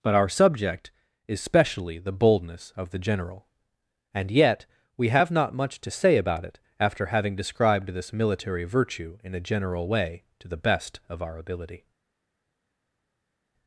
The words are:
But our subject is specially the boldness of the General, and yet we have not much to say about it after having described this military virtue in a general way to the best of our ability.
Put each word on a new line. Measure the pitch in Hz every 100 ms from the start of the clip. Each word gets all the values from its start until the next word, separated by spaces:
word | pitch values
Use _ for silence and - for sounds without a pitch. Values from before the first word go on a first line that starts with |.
But | 117
our | 104 98
subject | - 190 131 98 85 - _ _ _ -
is | 104
specially | - 165 151 - 87 82
the | 95
boldness | 95 113 104 85 85 -
of | - 90
the | 95
General, | 90 101 87 95 _ _ _ _ _ _ _
and | 101 95
yet | 120 143 104 - _ _ -
we | 120
have | 139 175
not | 165 143
much | 127 139 -
to | -
say | - 190 131
about | 92 82
it | 82 - _ _
after | 104 - 95
having | 113 101
described | 98 101 - 110 104 95
this | 90 -
military | 110 110 95 - 87
virtue | 87 123 123 - 82 92
in | 92
a | 92
general | 87 107 95 87 87
way | 110 85 87 _ _
to | 92
the | 82
best | 117 92 - - _
of | 85
our | 82 82
ability. | 87 87 82 90 _ _ _ _ _ _ _ _ _ _ _ _ _ _ _ _ _ _